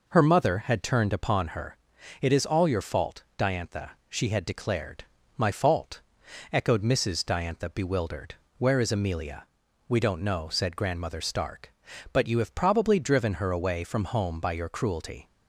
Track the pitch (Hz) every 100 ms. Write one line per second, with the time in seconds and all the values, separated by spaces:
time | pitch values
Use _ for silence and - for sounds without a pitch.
0 | _ 180 151 175 - 95 - 117 - 123
1 | 107 92 - 101 87 - - - _ _
2 | - - 135 139 - 156 175 107 - 101
3 | 82 - _ - 101 90 85 82 - -
4 | _ - 117 107 90 - - 87 67 -
5 | - _ _ - 107 - 139 160 - -
6 | _ _ - - - 120 - 113 110 131
7 | 107 82 - 87 85 82 85 - 90 92
8 | 82 78 82 - _ _ 127 135 110 104
9 | 101 82 76 67 - _ _ _ - 120
10 | 107 85 101 90 78 - 92 - 98 85
11 | 85 80 - - 78 - - _ - -
12 | - 135 120 117 107 - 180 214 214 202
13 | 135 139 113 92 98 87 92 87 85 110
14 | 95 117 90 82 90 82 82 - 113 82
15 | - 62 - _